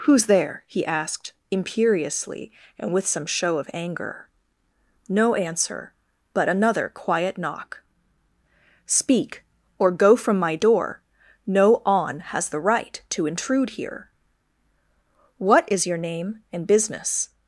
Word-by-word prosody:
"Who's 275 -7 +6
there?" 185 -9 +2
he - - -4
asked, 155 -1 -4 0.2
imperiously 195 -2 -1 0.3
and - - -5
with 190 +1 0
some 160 -5 -1
show 170 -2 0
of 140 - -7
anger. 170 0 -8 0.8
No 220 +4 +3
answer, 170 -3 -3 0.4
but - - +1
another 220 +5 +2
quiet 180 +1 -2
knock. 180 - -8 1.0
"Speak! - - +2 0.3
or 190 -3 +4
go 200 +5 +7
from 225 -4 0
my 165 -2 0
door. 215 +8 +2 0.4
No 200 +2 +5
on 175 -6 +1
has - - -3
the 150 - -6
right 220 +6 0
to - - -2
intrude 260 - -1
here. - - -11 1.3
What 330 - +5
is 195 -4 +2
your 175 -1 -3
name 170 +6 -7
and 170 -1 -7
business?" 215 +4 +1
190 Hz, 125 wpm, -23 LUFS, 170-215 Hz, 1.3 s, go